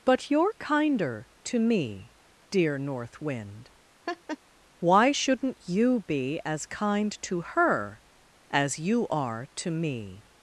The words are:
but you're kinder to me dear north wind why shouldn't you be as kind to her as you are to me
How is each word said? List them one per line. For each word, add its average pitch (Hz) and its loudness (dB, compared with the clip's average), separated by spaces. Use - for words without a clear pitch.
but - 4
you're 330 4
kinder 240 0
to - -2
me 143 0
dear 160 2
north 135 -6
wind 113 -8
why 196 6
shouldn't 262 -2
you 220 2
be 143 -2
as 156 -4
kind 208 -2
to 175 -4
her 143 -2
as 143 0
you 208 0
are 123 -4
to 180 -6
me 120 -6